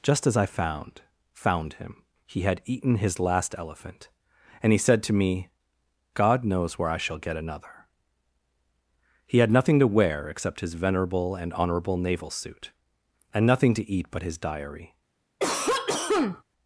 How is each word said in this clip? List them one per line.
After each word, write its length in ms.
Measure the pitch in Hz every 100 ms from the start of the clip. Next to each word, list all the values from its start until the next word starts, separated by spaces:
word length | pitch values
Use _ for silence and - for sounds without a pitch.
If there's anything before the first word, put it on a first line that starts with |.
Just 220 | - 143
as 100 | 139
I 100 | 107
found 560 | 101 - 85 76 - - _ _ _
found 420 | - 107 87 78
him 300 | - 90 - _ _ _
he 140 | 98
had 200 | 95 90
eaten 320 | - 127 131
his 240 | 113 101 90
last 340 | 90 90 - -
elephant, 500 | 82 78 90 - - _ _ _ _ -
and 80 | 110
he 60 | 104
said 240 | - 113
to 100 | -
me: 360 | 101 95 92 90 _ _ _ _ _ _
"God 280 | - 104 127
knows 360 | 113 92 85 -
where 100 | 85
I 80 | 82
shall 220 | - 78
get 180 | 85 80
another." 500 | 80 73 - - _ _ _ _ _ _ _ _ _ _ _ _ _ _ _
He 100 | 120
had 140 | 117
nothing 260 | 123 147 147
to 80 |
wear 420 | 127 104 92 73 76
except 340 | - 92 -
his 120 | 87
venerable 600 | 82 92 92 90 92 90
and 180 | 92 87
honorable 440 | 85 87 87 87 90
naval 340 | 90 90 76
suit, 400 | - - - - _ _ _ _ _ _
and 140 | 107
nothing 300 | 113 131 127
to 120 | 113 104
eat 220 | 95 -
but 140 | -
his 160 | 90 78
diary. 560 | 80 76 71 73 - _ _ _ _ _ - - - 523 523 - - 415 226 175 _ _